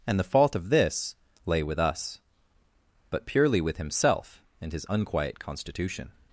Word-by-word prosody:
And 100 - +1
the - - +2
fault 135 +10 +5
of 85 - -5
this - - +3 0.3
lay 80 -2 +1
with 75 +1 -4
us, - - -1 0.9
but - - -4
purely 135 - +4
with 80 0 -3
himself 75 -4 +1 0.2
and 80 - -9
his 80 - -7
unquiet 105 0 -2
constitution. 90 +1 -7
90 Hz, 150 wpm, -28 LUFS, 80-105 Hz, 0.9 s, fault